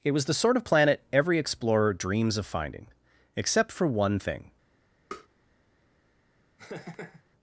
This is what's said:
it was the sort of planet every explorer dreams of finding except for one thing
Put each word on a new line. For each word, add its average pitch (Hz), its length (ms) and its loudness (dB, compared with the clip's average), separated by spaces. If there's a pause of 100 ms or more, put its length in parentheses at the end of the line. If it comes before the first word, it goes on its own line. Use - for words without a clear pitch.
it 147 80 0
was 143 140 0
the 165 80 0
sort 240 240 2
of 226 60 -2
planet 147 400 4 (100)
every 160 240 2
explorer 110 560 2
dreams 101 440 0
of 101 100 -6
finding 71 400 -8 (480)
except - 360 -2
for - 140 -4
one 101 340 0
thing - 340 -8 (3000)